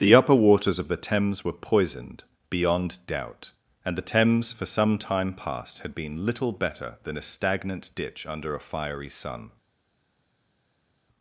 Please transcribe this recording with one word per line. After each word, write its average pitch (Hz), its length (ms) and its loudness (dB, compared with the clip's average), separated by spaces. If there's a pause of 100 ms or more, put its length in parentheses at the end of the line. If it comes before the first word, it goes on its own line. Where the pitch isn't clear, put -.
The 101 140 10
upper 131 180 8
waters 104 460 6
of 80 80 -6
the 85 100 -2
Thames 101 480 -2
were 85 80 -2
poisoned 80 680 -2 (260)
beyond 87 560 -2
doubt. 65 460 -8 (340)
And 90 100 -4
the 87 60 -4
Thames 113 500 2
for - 140 -8
some 107 320 2
time 95 340 -4
past 64 500 -10
had 76 120 -8
been 80 320 -8
little 120 260 -2
better 76 520 -6
than 76 140 -8
a 73 100 -6
stagnant 95 680 -4
ditch - 320 -8
under 76 300 -8
a 69 100 -12
fiery 73 440 -8
sun. 58 420 -8 (1700)